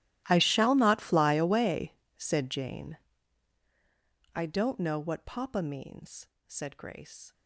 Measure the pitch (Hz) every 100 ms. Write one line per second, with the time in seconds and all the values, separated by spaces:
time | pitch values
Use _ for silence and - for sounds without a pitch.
0 | _ _ - 180 - - 226 277 220 214
1 | - 170 151 151 170 214 233 151 156 _
2 | _ _ - 156 131 139 127 - - 160
3 | _ _ _ _ _ _ _ _ _ _
4 | _ _ _ - 165 190 240 262 170 156
5 | 160 156 - 240 262 220 156 139 - -
6 | - - - _ _ - 143 - - -
7 | - - - _